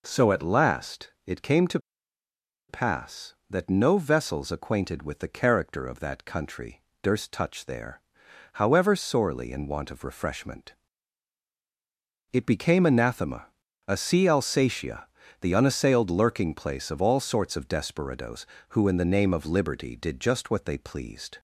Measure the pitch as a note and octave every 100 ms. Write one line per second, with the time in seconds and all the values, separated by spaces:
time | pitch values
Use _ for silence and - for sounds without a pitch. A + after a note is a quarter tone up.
0 | - - A#2 F2 E2 A2+ D3+ C#2+ - -
1 | - _ - F2+ - D3+ F3+ E3 _ _
2 | _ _ _ _ _ _ _ - A#2+ C#2
3 | - - - _ _ F#2+ - F#2+ B2+ G3
4 | D3 D#3 - D2+ C#2 E2 - G#2+ F#2+ D2+
5 | D2 D2 - - B2+ A2 D#2 - B1+ B1
6 | D2+ C2+ - E2+ D2 - A#1 - _ _
7 | - G#2+ - - F2+ - - B1 A1 -
8 | _ _ _ - - - G#2+ E3 F#3+ G3
9 | - B2 G2 B1 A#1+ C2 C#2+ D2 C#2+ C2+
10 | C2+ - D#2 D2 - - - _ _ _
11 | _ _ _ _ _ _ _ _ _ _
12 | _ _ _ B2+ - G#2 - F3+ E3+ A#2+
13 | A#2+ - D2+ B1+ - _ _ _ - G2
14 | - F3 F#3 D3 - - C3 - B1+ A1+
15 | - _ - _ F2+ F#2+ C3+ - C#3+ B2
16 | G2 F2 A2+ - F2 D2 D#2 C2+ - D2+
17 | G2+ C3 - A2+ F#2 E2 C#2 D#2 - -
18 | C#2 B1+ A#1+ A#1 - - _ A2 G2+ F2+
19 | F2 G2 G2+ E2+ D#2 F2+ D2+ B1+ B1 A#1+
20 | E2 C2 A#2 B2 - A2 - C#2+ - D2
21 | A1+ G#1+ - -